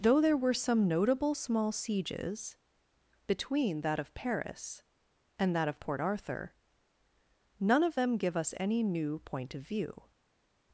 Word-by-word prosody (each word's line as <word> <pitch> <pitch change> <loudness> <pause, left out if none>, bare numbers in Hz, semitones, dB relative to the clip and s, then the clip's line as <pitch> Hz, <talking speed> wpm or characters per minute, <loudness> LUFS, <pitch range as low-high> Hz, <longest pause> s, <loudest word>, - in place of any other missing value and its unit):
Though 235 +7 +7
there 310 0 +6
were 255 -3 +2
some 235 -4 +3
notable 260 - +3
small 225 -6 0
sieges 205 -1 -3 0.7
between 210 - 0
that 155 0 0
of 150 - -7
Paris 250 - -5 0.5
and 190 -3 +2
that 160 -1 +2
of 150 0 -5
Port 145 -2 -4
Arthur, 200 +4 -4 1.0
none 230 +9 +5
of 340 -3 +1
them 250 -3 +2
give 185 -4 -1
us 165 -2 -1
any 210 +5 +1
new 160 -7 -1
point 135 -4 -8
of 145 - -8
view. 205 +9 -6
205 Hz, 145 wpm, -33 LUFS, 165-250 Hz, 1.0 s, Though